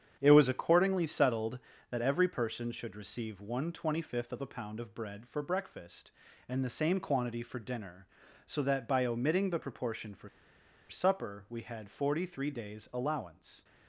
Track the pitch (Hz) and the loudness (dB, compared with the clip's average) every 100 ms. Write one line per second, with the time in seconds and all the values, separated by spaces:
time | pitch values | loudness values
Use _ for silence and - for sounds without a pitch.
0 | - _ 143 147 131 127 - 170 190 190 | -20 _ 10 10 10 0 4 6 6 2
1 | 160 - 135 113 113 123 - - _ 120 | 0 4 2 4 -2 -4 -12 -20 _ 0
2 | 123 151 180 - 113 - 120 113 113 104 | 0 2 2 2 -2 -2 -6 -6 -8 -8
3 | 101 - 110 104 104 120 165 - 160 156 | -8 -6 -6 -8 -6 -4 -4 -2 -2 -2
4 | 156 120 120 117 135 - 107 107 113 113 | -2 -4 -4 -6 -6 -6 -8 -8 -8 -6
5 | 107 101 120 147 147 190 185 - 87 - | -8 -8 -6 -6 -2 -4 -4 -14 -12 -14
6 | - _ - - - 131 127 - 156 190 | -14 _ -20 -20 -6 -2 -2 0 0 0
7 | - 131 123 117 113 123 107 120 95 90 | 0 0 0 -4 -6 -8 -6 -6 -8 -14
8 | 95 - - - - - 135 135 117 131 | -20 -20 -20 -20 -6 -2 2 0 2 2
9 | 123 117 135 175 196 170 139 - 123 110 | 2 2 2 2 2 -2 -4 -4 -4 -4
10 | 110 98 104 _ - - - - - - | -10 -12 -16 _ -20 -20 -20 -20 -16 2
11 | 190 190 107 101 101 117 107 113 104 - | 2 2 -6 -10 -8 -8 -6 -8 -10 -2
12 | 143 151 180 - 143 120 104 107 - 127 | 0 0 -2 -4 -4 -4 -8 -10 -6 -2
13 | 131 151 90 80 - - - _ | -2 -2 -4 -14 -18 -18 -20 _